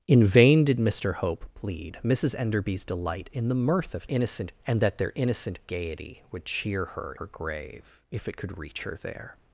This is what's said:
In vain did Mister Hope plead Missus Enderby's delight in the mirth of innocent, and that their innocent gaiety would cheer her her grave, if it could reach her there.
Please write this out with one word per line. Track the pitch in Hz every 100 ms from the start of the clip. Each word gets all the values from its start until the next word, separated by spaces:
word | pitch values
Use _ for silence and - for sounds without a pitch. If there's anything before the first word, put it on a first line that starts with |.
| -
In | 127
vain | 104 120 127 156
did | 143 123
Mister | 110 - 101
Hope | 90 92 82 -
plead | - 101 87 82 -
Missus | 117 127 139
Enderby's | - 117 107 98 95
delight | - 90 87 85 -
in | 123 117
the |
mirth | 127 123 170 -
of | 87 -
innocent, | 127 120 - 92 _ -
and | 113
that | 104 -
their | 95
innocent | - 123 113 113 90 -
gaiety | 90 85 78 76 123 _
would | 92
cheer | - - 107 98 90
her | - -
her | - -
grave, | - 80 76 71 - - _ _
if | 113 -
it | -
could | 92 87
reach | 76 -
her | - -
there. | - - 113 - _